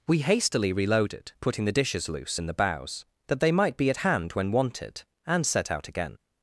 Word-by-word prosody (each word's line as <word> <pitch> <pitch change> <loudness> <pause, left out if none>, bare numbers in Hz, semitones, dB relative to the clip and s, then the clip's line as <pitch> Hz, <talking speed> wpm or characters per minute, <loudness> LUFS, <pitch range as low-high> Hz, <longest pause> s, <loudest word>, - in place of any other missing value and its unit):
We 165 +1 +4
hastily 150 - +2
reloaded, 105 +2 0
putting 105 - -1
the 105 - +1
dishes 130 -7 0
loose - - -4
in 85 - -5
the 85 - -5
bows, 80 -7 -2 0.2
that 140 -2 -1
they 160 0 +5
might 195 +2 +3
be 140 -2 +2
at 135 - 0
hand 85 0 +1
when 95 +1 -2
wanted, 130 +1 -2 0.2
and 175 -1 +1
set - - +1
out - - -4
again. - - -6
110 Hz, 205 wpm, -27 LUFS, 95-155 Hz, 0.2 s, they